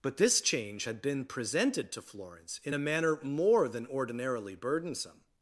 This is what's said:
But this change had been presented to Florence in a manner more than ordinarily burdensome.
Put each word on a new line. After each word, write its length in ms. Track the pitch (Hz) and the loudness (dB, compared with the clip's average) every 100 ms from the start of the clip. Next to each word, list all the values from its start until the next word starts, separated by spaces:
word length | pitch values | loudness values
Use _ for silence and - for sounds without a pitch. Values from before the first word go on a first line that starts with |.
But 160 | 135 135 | -4 2
this 240 | 226 - | 4 4
change 440 | - 139 104 104 | 2 0 -4 -6
had 180 | 117 110 | -6 -2
been 220 | 139 139 | -2 -2
presented 680 | 131 - 110 151 262 180 101 | -4 -4 0 2 2 2 -4
to 100 | - | -8
Florence 580 | - 101 90 85 82 - | -12 -14 -14 -14 -14 -8
in 100 | 143 | -4
a 60 | 147 | -2
manner 400 | 147 156 160 151 | 0 2 2 0
more 460 | 135 147 190 226 139 | -2 2 6 6 4
than 180 | 117 120 | 0 -4
ordinarily 640 | 135 123 120 127 120 101 | -2 -2 -2 -2 -2 -4
burdensome. 680 | 92 123 160 170 123 - - _ _ | -6 -2 -2 -2 -6 -8 -12 _ _